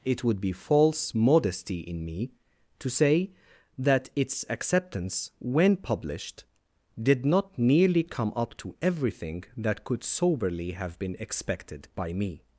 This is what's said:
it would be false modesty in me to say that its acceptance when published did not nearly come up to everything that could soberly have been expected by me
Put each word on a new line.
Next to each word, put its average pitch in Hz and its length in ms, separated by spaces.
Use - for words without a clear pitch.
it 131 200
would 110 180
be 98 100
false 151 600
modesty 110 680
in 85 220
me 85 280
to 131 100
say 156 420
that 131 380
its - 320
acceptance 113 920
when 165 360
published 92 720
did 127 260
not 185 320
nearly 165 460
come 113 320
up 117 220
to - 240
everything 113 600
that 110 280
could 120 200
soberly 92 680
have 87 260
been 92 220
expected - 760
by 87 180
me 92 300